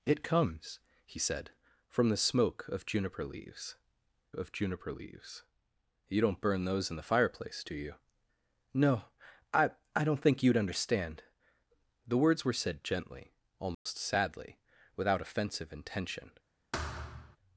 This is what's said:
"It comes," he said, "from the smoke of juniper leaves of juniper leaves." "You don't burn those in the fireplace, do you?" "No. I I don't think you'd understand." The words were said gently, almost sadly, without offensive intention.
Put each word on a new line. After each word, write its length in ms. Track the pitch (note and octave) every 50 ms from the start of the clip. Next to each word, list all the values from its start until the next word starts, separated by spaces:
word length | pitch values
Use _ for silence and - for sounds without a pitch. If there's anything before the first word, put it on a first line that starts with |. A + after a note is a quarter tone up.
| _
"It 180 | C3+ D3+ - -
comes," 560 | - E3 E3+ D#3 F#2+ D#2+ D#2 - - - - _ _ _ _ _
he 140 | - - -
said, 320 | - - D#2 C#2+ - - _ _ _ _ _ _ _
"from 220 | _ - - A#2+ A2+
the 80 | G#2+
smoke 500 | - - - - B2+ A#2 F#2 - - - -
of 180 | - F#2+ -
juniper 360 | - - G#2+ F#2+ F#2 - - D2+
leaves 520 | C#2 - G#2 G#2 - - - - - - _ _ _ _ _ _ _ _ _ _ _ -
of 180 | - - - -
juniper 380 | - G#2 F#2+ F2+ - - E2+
leaves." 540 | E2 - - - - - - - - - - _ _ _ _ _ _ _ _ _ _ _ _ _
"You 100 | F#2+ G#2
don't 220 | A2+ G#2+ F#2 -
burn 240 | - G#2 G2 F#2 F2+
those 260 | F#2 G2 G2 F#2 -
in 60 | -
the 140 | D#2 - -
fireplace, 520 | A2 A#2+ A#2+ F#2+ - - - - - - -
do 120 | - -
you?" 200 | D2 D2 D2 C#2+ _ _ _ _ _ _ _ _ _ _ _ _ _ _ _ -
"No. 320 | C3 C#3+ C#3+ B2+ G#2+ - - _ _ - - - - _ _ -
I 180 | - D#3 - - _ _ _ _
I 80 | D#3+ D3+
don't 180 | D#3 D3+ C#3
think 220 | - D#3 C3 - B2+
you'd 140 | B2+ A#2
understand." 680 | A#2 G#2 F2+ F2 - - - A#2+ G2+ F2 D#2+ D2+ - - _ _ _ _ _ _ _ _ _ _ _ _ _ _ _ _
The 120 | A2+ A#2+
words 260 | B2 D3 D#3+ D#3+ D3+ -
were 160 | C3 A#2 -
said 240 | - G2 E2 D2 -
gently, 480 | - F#2 F#2 D#2+ - - - - - _ _ _ _ _ _
almost 360 | - F#2 F2 _ _ - -
sadly, 600 | - - - - G2+ G2 F2+ - - - - - _ _ _ _ _ _ _ _
without 240 | - F#2+ G2 G2 G2
offensive 500 | F#2+ - - A2+ G#2 G2+ - - E2 D#2
intention. 600 | D#2 D2+ - - - G2 F2+ - - - - - _ - _ _ _ _ _ _ - - - - - - - - - - - - - _ _ _ _